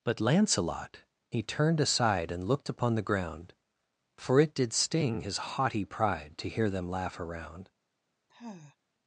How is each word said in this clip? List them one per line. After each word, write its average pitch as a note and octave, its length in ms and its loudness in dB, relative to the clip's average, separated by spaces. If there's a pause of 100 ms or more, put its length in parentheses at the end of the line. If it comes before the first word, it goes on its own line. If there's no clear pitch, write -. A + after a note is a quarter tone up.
"But A#2 160 0
Lancelot G#2+ 800 2 (280)
he A2+ 140 -2
turned D#3 380 2
aside G#2 500 2
And F2+ 160 -4
looked C3 220 0
upon A#2+ 260 0
the A2 60 2
ground, F#2 520 -4 (640)
For B2+ 220 4
it D#3 140 4
did B2 180 0
sting B2 520 0
his - 340 -6
haughty A2+ 300 0
pride E2+ 520 -2
To F#2+ 140 -6
hear A2 180 0
them F#2 220 -4
laugh F#2 280 -4
around. E2 520 -10 (1400)